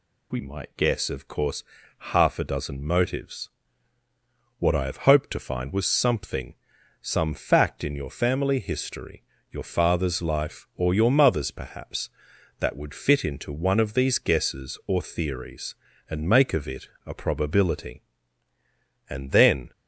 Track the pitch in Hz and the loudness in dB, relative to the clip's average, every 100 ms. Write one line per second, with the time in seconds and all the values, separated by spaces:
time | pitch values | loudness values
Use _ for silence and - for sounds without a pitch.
0 | _ _ _ 123 69 73 - - 78 67 | _ _ _ -6 -6 -10 -10 0 2 2
1 | - 67 - - 73 - _ - - _ | -2 -6 -6 -2 -2 -2 _ -20 -20 _
2 | - 92 80 - 73 69 - 69 73 87 | 0 4 4 2 -4 -4 -4 -6 0 2
3 | 90 67 - - - _ _ _ _ _ | 2 -2 -8 -16 -16 _ _ _ _ _
4 | _ _ _ _ _ _ 82 76 67 - | _ _ _ _ _ _ 2 2 -2 2
5 | - 143 - - - 64 67 95 - - | 6 6 4 -8 -6 -6 -2 -2 -2 0
6 | 127 117 - 71 62 - _ _ _ _ | 0 0 -4 -6 -6 -16 _ _ _ _
7 | - 95 80 73 - 165 98 _ 78 71 | -4 0 0 -2 2 4 4 _ -6 -4
8 | 67 - 120 135 139 135 95 78 - - | -8 -2 -2 0 0 -2 -2 -6 -6 -10
9 | - - _ _ _ 73 - - 85 87 | -14 -18 _ _ _ -10 -4 2 2 4
10 | 90 85 82 76 76 - _ - 90 98 | 0 -2 -2 -2 -2 -8 _ -2 2 4
11 | 113 143 139 82 71 - 67 - - - | 4 6 4 4 -6 -8 -10 -10 -10 -10
12 | - _ - - _ _ 80 67 73 - | -10 _ -20 -20 _ _ -4 -4 -10 -4
13 | - 143 82 69 - 76 90 101 110 117 | 2 2 2 -6 -8 -2 2 2 2 0
14 | 131 - - 80 - 67 67 - - 92 | 0 -2 0 0 0 -6 -10 -12 -2 -2
15 | - - 76 65 64 - - - _ _ | -2 -4 -4 -4 -10 -12 -14 -14 _ _
16 | _ 78 80 120 135 80 71 64 - _ | _ -4 2 2 4 0 -4 -10 -12 _
17 | - - - 73 76 98 92 76 - 60 | -14 -6 -4 -2 2 2 2 -2 -6 -14
18 | _ _ _ _ _ _ _ _ _ _ | _ _ _ _ _ _ _ _ _ _
19 | _ 67 67 98 123 71 58 _ | _ -8 2 6 6 4 -6 _